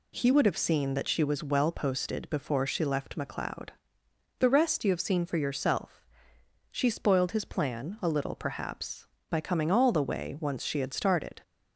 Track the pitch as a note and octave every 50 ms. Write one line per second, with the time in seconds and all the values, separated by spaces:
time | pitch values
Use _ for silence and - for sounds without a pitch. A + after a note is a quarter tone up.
0 | _ _ - - - A#3+ C4 D4 B3 G3+ D#3+ - - - D#3+ D3 C#3+ C3+ C3+ C#3
1 | - - - - D3+ C#3 D3 C#3+ D#3+ C#3 C#3+ C#3 D3 E3 - - - C#3 C3 -
2 | - - - D3 - - - C#3+ - - D3+ C3 C3+ - - - D#3+ C#3+ C3+ C#3
3 | - - - E3 C#3+ - - - A#1+ G1+ G1+ G1+ - - - _ _ _ _ _
4 | _ _ _ _ _ _ _ _ C4 B3 B3 D4 E4+ E4 - - - G3+ F#3 E3+
5 | - - F#3+ F3 F3 - - E3 C#3+ C#3 C#3 - - F3 C3+ - - - - -
6 | _ _ - - - - - - _ _ _ _ _ _ - - - A#3+ - -
7 | _ G#3 F#3+ F3+ F3+ F3+ - G#3+ - - - G3+ D#3 C3+ A#2+ A2+ B2+ D#3+ G#3 -
8 | - E3+ D3+ D3 - - - _ - C3+ - - - - - - - - - -
9 | - _ _ _ _ _ - D#3 - - F3+ E3 D#3 D#3 F#3 A3+ C4 B3+ F#3 D#3+
10 | C#3 C3+ - - D2 D2 - E3 E3 C#3+ C#3 B2+ - - - D3 C3 C3+ - -
11 | - G3 F#3 D#3+ - - - - - _ _ _ _ _ _